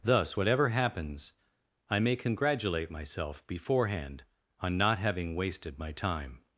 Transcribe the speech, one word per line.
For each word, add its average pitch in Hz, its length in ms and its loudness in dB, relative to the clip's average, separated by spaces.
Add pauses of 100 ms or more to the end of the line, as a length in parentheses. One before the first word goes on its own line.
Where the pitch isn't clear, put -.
Thus, 110 360 4
whatever 120 320 4
happens, 101 640 -2 (560)
I 104 100 2
may 120 160 4
congratulate 107 720 0
myself 76 580 -6
beforehand 90 760 -2 (380)
on 90 160 0
not 104 220 4
having 87 360 0
wasted 85 420 -4
my 78 140 -6
time. 76 500 -4 (160)